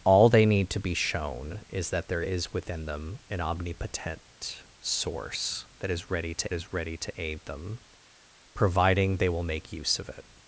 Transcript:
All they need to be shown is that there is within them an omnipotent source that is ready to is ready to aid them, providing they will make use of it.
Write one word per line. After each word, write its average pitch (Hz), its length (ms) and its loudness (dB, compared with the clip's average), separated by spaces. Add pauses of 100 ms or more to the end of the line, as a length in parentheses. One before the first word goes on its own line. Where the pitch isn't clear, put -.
All 101 260 10
they 113 160 8
need 101 260 4
to - 80 -2
be 90 160 -2
shown 76 640 -4 (100)
is 92 220 -4
that 87 160 -2
there 85 160 -2
is 87 280 -2
within 82 340 -6
them 78 340 -6 (100)
an 98 100 -4
omnipotent - 1200 -6 (160)
source - 880 -4 (140)
that 95 120 -4
is 87 180 -4
ready 85 240 -2
to - 200 -4
is 85 180 -6
ready 82 240 -4
to - 240 -8
aid 78 260 -6
them, 85 340 -8 (760)
providing 95 640 4
they 90 120 2
will 85 140 -2
make 80 300 -4
use 78 260 -2
of - 100 -10
it. - 160 -14 (220)